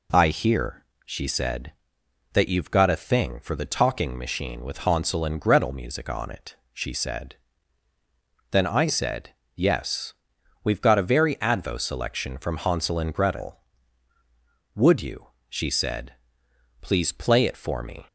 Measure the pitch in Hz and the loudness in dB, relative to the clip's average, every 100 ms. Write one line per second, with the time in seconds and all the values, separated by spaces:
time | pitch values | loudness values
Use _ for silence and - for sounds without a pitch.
0 | _ 90 80 78 110 104 57 - _ _ | _ 4 4 2 2 2 -2 -8 _ _
1 | - - 67 - 64 60 64 _ _ _ | -12 -6 -4 -2 -2 -4 -8 _ _ _
2 | _ _ _ 104 - 90 80 98 95 82 | _ _ _ 0 2 0 2 4 4 2
3 | - 123 71 62 - 76 73 - 127 - | 0 0 0 -8 -8 -6 -4 2 2 2
4 | 73 64 64 - 64 60 64 - - 82 | -4 -4 -6 -6 -6 -8 -8 -2 0 2
5 | - 85 80 78 104 143 71 67 62 - | 0 -2 -2 -2 4 4 2 -6 -10 -10
6 | - 55 57 - - - _ - - 62 | -6 -6 -6 -12 -16 -20 _ -10 -8 -6
7 | - 58 65 - _ _ _ _ _ _ | -6 -6 -10 -18 _ _ _ _ _ _
8 | _ _ _ _ _ 98 90 110 160 - | _ _ _ _ _ 0 2 2 0 0
9 | 64 57 - _ _ - 92 78 - - | -4 -6 -10 _ _ 0 2 2 -2 -8
10 | - _ _ _ _ _ 107 101 117 101 | -10 _ _ _ _ _ -2 2 4 4
11 | 92 139 160 - 113 113 67 58 - 65 | 4 2 2 0 0 0 -2 -6 -6 -4
12 | 58 - 65 65 - 80 92 87 - 85 | -6 -6 -8 -6 -4 -2 -2 -2 -2 -2
13 | 80 80 98 58 50 - _ _ _ _ | -2 0 0 0 -10 -14 _ _ _ _
14 | _ _ _ _ _ _ _ 104 127 139 | _ _ _ _ _ _ _ 4 4 4
15 | 73 53 - _ _ - 76 - 65 58 | 0 -10 -16 _ _ -6 -2 -2 -2 -4
16 | 64 _ _ _ _ _ _ _ - 92 | -10 _ _ _ _ _ _ _ 0 0
17 | 82 - - 120 117 - - 65 58 - | 0 -4 4 4 4 -2 -6 -6 -6 -12
18 | - | -18